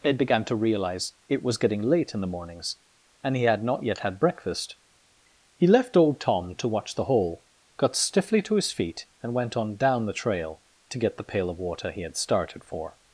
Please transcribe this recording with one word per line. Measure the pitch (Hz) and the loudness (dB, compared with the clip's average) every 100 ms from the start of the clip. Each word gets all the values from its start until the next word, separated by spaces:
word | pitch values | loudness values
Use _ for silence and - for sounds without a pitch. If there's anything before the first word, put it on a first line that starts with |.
Ed | 147 135 | 2 2
began | 131 117 104 | 4 2 2
to | 113 | 0
realize | 113 104 92 90 - _ - | 2 2 -2 -4 -8 _ -4
it | 139 | -2
was | 123 117 | 0 0
getting | 113 104 | 0 2
late | 113 170 - | 2 0 0
in | 107 | -4
the | 92 | -4
mornings, | 90 85 85 - - _ _ _ _ | -6 -10 -10 -12 -12 _ _ _ _
and | 135 131 | -4 2
he | |
had | 117 107 | 2 2
not | 117 135 | 0 -2
yet | 117 98 | -2 -2
had | 101 95 | -4 0
breakfast. | 165 - 95 85 - - _ _ _ _ _ _ _ _ | 0 0 -6 -6 -8 -14 _ _ _ _ _ _ _ _
He | 170 | 6
left | 240 254 185 | 6 6 6
old | 156 143 | 6 4
Tom | - 98 87 90 | 0 0 -2 -4
to | 120 | -2
watch | 107 - | -2 -4
the | - | -6
hole, | 95 123 90 82 _ _ _ - | 2 2 2 -4 _ _ _ -2
got | 131 - | 0 0
stiffly | - 202 - 220 | 0 0 2 0
to | - 214 | 2 0
his | - | 0
feet | - 87 - - _ | -2 -4 -4 -16 _
and | 117 | -4
went | 120 123 120 | -2 -2 -2
on | 107 101 | -4 2
down | 135 123 107 | 2 2 -2
the | |
trail | - 120 92 80 80 _ _ _ | -2 0 0 -2 -8 _ _ _
to | 127 | -2
get | 110 - | -2 -2
the | |
pail | 107 104 90 | -4 -2 -2
of | 85 | -4
water | 90 82 92 | -6 -4 -8
he | 82 | -6
had | 82 - | -8 -6
started | - 104 85 - | 0 0 0 -8
for. | - 85 80 - _ | -12 -10 -10 -14 _